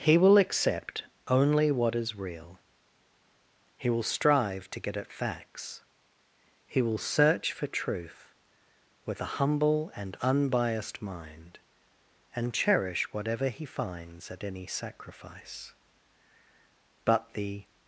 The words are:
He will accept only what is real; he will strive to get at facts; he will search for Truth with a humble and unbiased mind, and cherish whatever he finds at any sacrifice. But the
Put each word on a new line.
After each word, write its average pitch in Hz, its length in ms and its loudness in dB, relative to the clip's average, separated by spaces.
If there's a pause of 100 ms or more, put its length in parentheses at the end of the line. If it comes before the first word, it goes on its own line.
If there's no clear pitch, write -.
He 156 160 6
will 196 220 8
accept - 640 0 (240)
only 147 420 4
what 120 240 2
is 110 220 -4
real; 90 440 -10 (1160)
he - 100 -2
will 117 140 2
strive 110 720 2
to - 80 -8
get 92 180 -6
at 82 140 -8
facts; - 720 -8 (840)
he - 160 2
will 113 160 2
search 156 560 2
for - 140 -4
Truth - 680 -6 (720)
with 104 160 -4
a - 160 -4
humble 151 580 2
and 98 260 -8
unbiased 123 800 0
mind, 85 580 -12 (760)
and 120 200 -2
cherish 101 580 0
whatever 113 380 -2
he 147 160 -8
finds 87 680 -8
at 95 140 -8
any 95 200 -6
sacrifice. - 1080 -12 (1300)
But - 300 4
the 101 320 -6 (240)